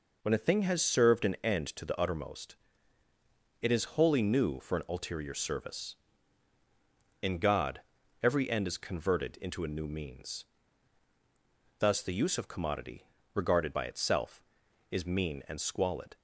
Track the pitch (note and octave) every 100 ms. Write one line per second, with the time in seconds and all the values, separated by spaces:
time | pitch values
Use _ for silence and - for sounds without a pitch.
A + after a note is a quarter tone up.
0 | _ _ G#2+ A2 - G#3 F#3 F3 - -
1 | A#2 A#2 G#2 - A2 F#2 C#2+ - D2+ -
2 | F2 E2 C2+ - - - _ _ _ _
3 | _ _ _ _ _ _ A#2 A#2 - -
4 | E3 C#3+ G#2 B2+ G2 C2 - F2 - F2
5 | - E2 C#2+ C#2+ - C#2 - - - -
6 | _ _ _ _ _ _ _ _ _ _
7 | _ _ F#2+ F2+ G2+ G2+ C#2 C2+ _ _
8 | _ _ A#2+ C#3+ C3 A2 F#2 - - F2
9 | F#2+ F2 B1+ - F#2 F#2+ D#2+ D2+ D2+ D#2
10 | C#2+ B1 - - - _ _ _ _ _
11 | _ _ _ _ _ _ _ _ G#2 G2+
12 | - F#2 F3 - - - D#2+ C#2+ B1+ -
13 | - _ _ G2+ F2+ F2 D#2 C#2+ B1+ -
14 | - E2+ A#1 - _ _ _ _ _ F#2+
15 | F2 F#2 F2+ C#2+ - D#2+ - - F#2 D#2+
16 | - -